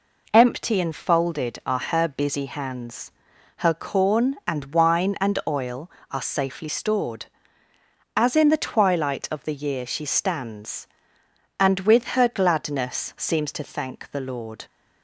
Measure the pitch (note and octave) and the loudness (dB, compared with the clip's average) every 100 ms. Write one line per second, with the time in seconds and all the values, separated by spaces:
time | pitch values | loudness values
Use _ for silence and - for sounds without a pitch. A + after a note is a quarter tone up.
0 | _ _ _ A3 B3 - - G3+ E3+ - | _ _ _ 6 6 2 -2 0 0 -4
1 | - E3+ E3+ D#3 B2 - - B2+ - E3 | 2 2 2 -2 -4 -4 -4 -2 0 0
2 | E3 C#3 C#3+ C#3+ C3+ D3+ C3+ B2+ A#2+ - | 0 0 -2 -2 -6 -6 -6 -6 -10 -12
3 | - _ _ _ _ _ E3+ D#3+ - G3 | -18 _ _ _ _ _ 0 0 -2 0
4 | F#3+ G#3+ B3 C#4 - D#3 C#3 E3 E3 E3+ | 2 2 0 -2 -4 -4 0 2 4 2
5 | F#3+ G3 G3+ F#3+ - C#3+ B2+ B2 E3+ - | 0 0 0 0 -2 -4 -4 -8 -12 -20
6 | _ C3+ - - C3+ - D3+ - - G#3+ | _ -8 -4 -4 -4 -6 -8 -6 -2 -2
7 | C#3 A2+ - _ _ _ _ _ _ _ | -2 -6 -14 _ _ _ _ _ _ _
8 | _ - B3 D#4 D4+ D#4 - - G3 F3+ | _ 0 2 4 4 4 0 2 4 4
9 | D3 C#3 - D3 - C#3+ C#3+ C3+ B2 - | 0 -4 -6 -6 -4 -4 -4 -4 -6 -6
10 | D3+ - G3 D#3+ A#2+ G#2 G#2 - - _ | -4 -2 -2 -4 -6 -10 -12 -14 -14 _
11 | _ _ _ _ _ - F#3+ F#3 F#3 A#3 | _ _ _ _ _ 0 2 4 4 4
12 | - B3+ A#3+ - F#3 D#3+ - C#3 B2+ - | 4 2 2 4 2 2 -2 -4 -4 -6
13 | - - - D#3+ D3+ - C#3+ - C3 - | -10 -10 -2 -2 -2 -6 -8 -6 -6 -10
14 | - C#3 C3 B2+ A2+ A2 - _ _ _ | -10 -8 -6 -8 -8 -12 -16 _ _ _